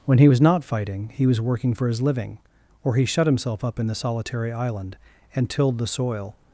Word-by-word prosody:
When 135 -2 +5
he 145 +3 +10
was 135 -3 +7
not 165 +1 +5
fighting, 105 -2 -6
he 135 -2 +1
was 125 -3 +3
working 125 +1 -1
for 125 +2 -2
his 115 0 -2
living, 120 -7 -2 0.5
or 130 -3 0
he 135 -1 +3
shut 165 +6 +2
himself 125 -5 0
up 120 -2 -4
in 115 -2 -2
the 110 - -3
solitary 115 0 -4
island, 105 -5 -6 0.4
and 125 -2 0
tilled 135 -4 +1
the 120 - -3
soil. 110 -2 -4
120 Hz, 220 wpm, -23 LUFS, 110-130 Hz, 0.5 s, he